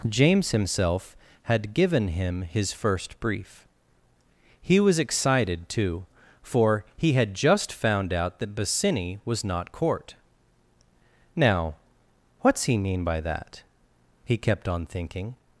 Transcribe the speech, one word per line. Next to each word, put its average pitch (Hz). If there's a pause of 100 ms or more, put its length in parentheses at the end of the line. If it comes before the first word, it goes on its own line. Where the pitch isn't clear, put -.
James 147
himself 92 (280)
had 107
given 160
him 90
his 104
first -
brief. 98 (1000)
He 185
was 196
excited, 120
too, 92 (360)
for 107 (100)
he 165
had 113
just 165
found 98
out 87
that 104
Bosinney 104
was 117
not 87
court. - (1200)
"Now, 90 (680)
what's 269
he 123
mean 95
by 82
that?" - (600)
he 120
kept -
on 85
thinking. 92 (240)